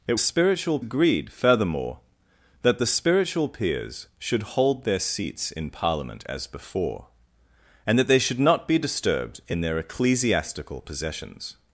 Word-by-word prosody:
It 120 - +2
spiritual 170 - +2
agreed, 130 +7 +1
furthermore, 90 - +2 0.6
that 120 0 +4
the 120 - 0
spiritual 170 +3 +2
peers - - -5
should 120 -3 -2
hold 130 +4 +1
their 95 - 0
seats 95 - -3
in 80 -2 -8
Parliament 75 -7 -4
as - - -6
before, - - -6 0.8
and 110 +3 +4
that 130 - +3
they 130 - +8
should 130 0 0
not 165 +4 +4
be 160 - +5
disturbed 145 -3 -2
in 85 - -2
their 80 -1 -1
ecclesiastical 125 +7 0
possessions. - - -8
125 Hz, 140 wpm, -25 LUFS, 95-150 Hz, 0.8 s, they